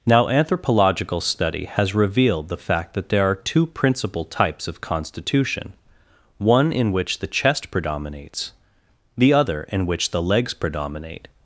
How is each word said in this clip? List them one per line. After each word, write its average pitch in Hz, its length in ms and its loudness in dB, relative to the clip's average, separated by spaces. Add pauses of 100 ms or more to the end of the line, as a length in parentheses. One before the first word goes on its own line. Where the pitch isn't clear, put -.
Now 117 240 6
anthropological 107 920 2
study 80 440 -4
has 95 280 -2
revealed 101 560 2
the 87 80 -6
fact 85 380 -4
that 98 140 -6
there 98 200 2
are 98 60 2
two 160 320 0
principal 104 580 -2
types - 420 -2
of 82 140 -12
constitution: - 920 -4 (640)
one 123 320 4
in 117 200 0
which 92 280 -2
the - 80 -6
chest - 420 -2
predominates, 73 800 -6 (640)
the 127 160 4
other 113 360 0
in 98 180 -2
which 87 240 -2
the 85 140 -2
legs 107 320 0
predominate. 76 720 -8 (180)